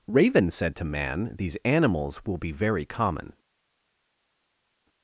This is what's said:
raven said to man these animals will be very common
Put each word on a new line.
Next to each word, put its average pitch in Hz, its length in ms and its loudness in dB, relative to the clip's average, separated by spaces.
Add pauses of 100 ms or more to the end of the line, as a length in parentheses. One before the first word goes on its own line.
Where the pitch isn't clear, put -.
raven 135 420 4
said 82 280 -2
to - 60 -6
man 73 560 -4
these 92 260 -4
animals 110 600 2
will 95 120 -4
be 80 160 -6
very 90 320 -2
common 90 480 -4 (1700)